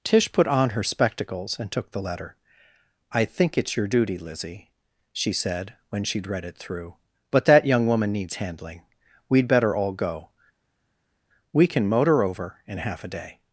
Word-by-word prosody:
Tish 220 0 +4
put 175 -4 +4
on 130 -3 +3
her 105 -1 -3
spectacles - - -2
and - - -8
took - - -5
the 100 - -6
letter. 95 -1 -8 0.8
"I 115 -1 +2
think 175 - 0
it's - - 0
your 105 -4 -1
duty, 105 -4 +1
Lizzie," 80 +3 -11 0.4
she - - -2
said 95 +4 -3 0.2
when 100 -2 -4
she'd 100 -2 -3
read 95 -3 -6
it 90 - -12
through. 85 -2 -10 0.4
"But - - +4
that 150 -1 +9
young 125 -4 +3
woman 110 -3 +1
needs 95 -5 -5
handling. 85 -3 -9 0.4
We'd 130 -2 +4
better 120 -5 +4
all 100 -1 -1
go. 95 - -6 1.2
We 165 +4 +7
can 110 - 0
motor 140 +8 +4
over 95 -2 -5
in - - -9
half - - -6
a - - -10
day." - - -11
105 Hz, 175 wpm, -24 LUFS, 90-125 Hz, 1.2 s, that